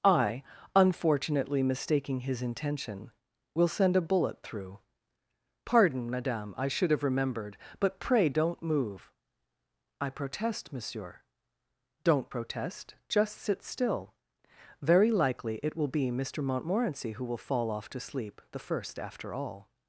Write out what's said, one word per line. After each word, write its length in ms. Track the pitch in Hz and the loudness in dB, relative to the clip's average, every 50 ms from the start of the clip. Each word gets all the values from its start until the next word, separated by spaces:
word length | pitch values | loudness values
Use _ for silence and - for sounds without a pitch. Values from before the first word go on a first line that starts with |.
| - | 6
I, 380 | 196 180 147 120 104 113 135 - - - - - - _ | 6 4 6 2 0 -2 -4 -10 -16 -20 -20 -20 2 _
unfortunately 840 | 196 190 190 175 - - 160 147 139 - - 151 143 127 - 143 139 | 6 6 6 4 2 2 2 2 2 2 0 0 0 0 0 0 2
mistaking 600 | 135 131 131 131 - - 156 143 139 - 135 127 | 2 2 0 -2 0 0 0 0 0 -2 -4 -4
his 200 | 120 135 131 117 | -2 -4 -4 -2
intention, 680 | 123 120 117 - 151 147 147 143 - - 104 98 101 - _ _ _ _ _ _ _ _ _ | -2 -6 -4 -4 -4 -4 -4 -4 -6 -8 -8 -10 -10 -14 _ _ _ _ _ _ _ _ _
will 140 | 170 175 | 2 2
send 280 | 165 - - 196 185 180 | 2 4 2 2 4 4
a 60 | 185 | 2
bullet 400 | 165 160 190 185 147 - - _ | 2 2 2 2 2 0 -2 _
through 380 | - - - 104 95 92 98 - _ _ _ _ _ _ _ _ _ _ _ _ _ _ _ _ _ | -12 -8 -8 -8 -8 -8 -12 -16 _ _ _ _ _ _ _ _ _ _ _ _ _ _ _ _ _
Pardon, 460 | - - 240 208 165 131 131 120 120 | 4 6 6 6 6 4 -2 -4 -2
Madame, 460 | 123 127 120 131 117 110 104 104 - | -4 -2 -2 -2 -2 -2 -6 -8 -6
I 100 | - 131 | -4 -4
should 220 | 139 - - 190 156 | -4 0 -2 2 2
have 140 | 151 139 147 | 2 2 2
remembered 520 | 135 127 135 135 135 117 113 104 104 98 - - - - _ | 0 0 0 0 -2 -2 -4 -8 -8 -12 -14 -20 -20 -4 _
but 200 | - 185 - _ | -2 -2 -2 _
pray 280 | - - 254 233 180 147 | -2 2 4 4 4 4
don't 340 | 131 156 156 170 170 _ - | 2 2 0 0 -2 _ -4
move." 480 | 160 156 147 127 107 98 90 - _ _ _ _ _ _ _ _ _ _ _ _ _ _ _ _ _ _ _ | -2 0 0 0 -2 -6 -10 -16 _ _ _ _ _ _ _ _ _ _ _ _ _ _ _ _ _ _ _
"I 80 | 143 135 | -8 -6
protest, 640 | - - 143 135 - - 214 233 214 - - - 143 | -6 -6 -8 -8 -4 -4 -2 -2 -2 -4 -10 -8 -10
Monsieur" 480 | 123 110 - - 113 95 87 - - _ _ _ _ _ _ _ _ _ _ _ _ _ _ _ _ _ | -10 -8 -8 -8 -8 -8 -8 -12 -16 _ _ _ _ _ _ _ _ _ _ _ _ _ _ _ _ _
"Don't 280 | 175 151 135 123 _ | 4 4 4 2 _
protest; 680 | - 123 117 - - 117 113 175 - - - - - _ _ _ | -6 -6 -6 -4 -4 -4 -4 -4 -6 -10 -18 -20 -20 _ _ _
just 260 | - 208 214 208 - | 0 0 0 0 -4
sit 260 | - - - 202 - | -8 -4 -4 -4 -4
still. 520 | - - - - 247 233 151 101 95 - _ _ _ _ _ _ _ _ _ - - - - _ | -4 -14 -4 -2 -2 0 0 -2 -4 -10 _ _ _ _ _ _ _ _ _ -20 -20 -20 -16 _
Very 300 | 143 139 170 185 208 233 | 2 6 6 6 6 6
likely 480 | 226 190 147 131 123 - - 113 110 - | 4 4 2 2 0 -2 -4 -4 -4 -2
it 140 | - 156 - | -2 -4 0
will 140 | 170 151 135 | 0 -2 0
be 220 | 131 151 135 127 | 0 0 0 0
Mister 300 | 123 127 135 - - - | 0 -2 -4 -4 -4 -4
Montmorency 680 | 139 131 131 127 - 170 185 226 247 196 139 - - 113 | -2 0 -2 -2 -2 0 0 0 0 -2 -4 -4 -6 -8
who 140 | 107 104 123 | -4 -4 -4
will 100 | 120 120 | -4 -4
fall 340 | 113 - - 139 123 117 110 | -6 -2 -2 0 0 0 0
off 200 | 107 107 101 - | -2 -4 -6 -8
to 100 | - - | -10 -10
sleep 400 | - - - 135 113 104 _ - _ _ | -10 -6 -6 -6 -6 -6 _ -16 _ _
the 80 | - - | -12 -12
first 380 | - - 170 123 98 - - | -6 -4 -6 -4 -4 -8 -8
after 360 | - 87 101 - - - 104 90 | -8 -8 -8 -10 -12 -10 -8 -6
all." 360 | 127 143 113 98 101 104 _ _ _ _ | -6 -6 -8 -10 -12 -16 _ _ _ _